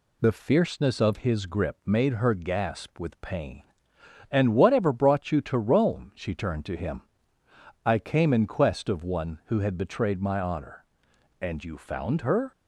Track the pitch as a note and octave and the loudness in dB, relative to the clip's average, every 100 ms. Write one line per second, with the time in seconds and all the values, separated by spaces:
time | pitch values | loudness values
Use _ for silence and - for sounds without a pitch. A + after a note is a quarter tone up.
0 | _ _ A2+ - - C#3+ F3 - C#3 - | _ _ 0 0 2 2 2 0 0 4
1 | A2 G#2+ B2+ A2 F#2 G2+ E2+ - - A2 | 2 2 0 0 -2 0 -2 -2 0 2
2 | C#3 A2+ B2 G2 E2 F#2 F#2 - - - | 2 2 0 0 -2 -2 -2 -6 -16 -10
3 | E2+ _ - F#2 C#2 C#2+ _ _ _ _ | -10 _ -8 -8 -8 -14 _ _ _ _
4 | - - - C#3 B2+ A2 G3+ B3+ E3+ A#2+ | -20 -20 -4 2 4 6 6 6 0 2
5 | C#3 C#3+ - D3+ - B2+ G#2+ F3+ A3+ C2+ | 2 2 0 -2 -2 -4 2 2 2 -2
6 | B1+ - - F2+ G2+ D#2 D2 E2 E2+ F#3+ | -14 -12 -8 -4 -4 -4 -6 -6 -6 -8
7 | _ _ _ _ _ - - _ A#2+ A2+ | _ _ _ _ _ -20 -20 _ 0 0
8 | - D3+ E3 A#2+ G#2 - C3+ - - F2+ | 0 2 4 4 2 2 2 2 -4 -4
9 | F2 F2 D#2+ D#2+ _ A2 G#2 F2 F#2+ - | -2 -4 -4 -10 _ -2 -2 -4 -6 -2
10 | G#2+ F#2 G2 G2 F2+ E2 C2+ - _ _ | -2 0 -2 -2 -2 -4 -8 -18 _ _
11 | _ _ _ _ F2+ D#2 E2 D2 - C2+ | _ _ _ _ -6 -6 -8 -14 -10 -8
12 | E2+ D#3 A#2 G3+ C4+ _ | -4 -2 0 -2 -2 _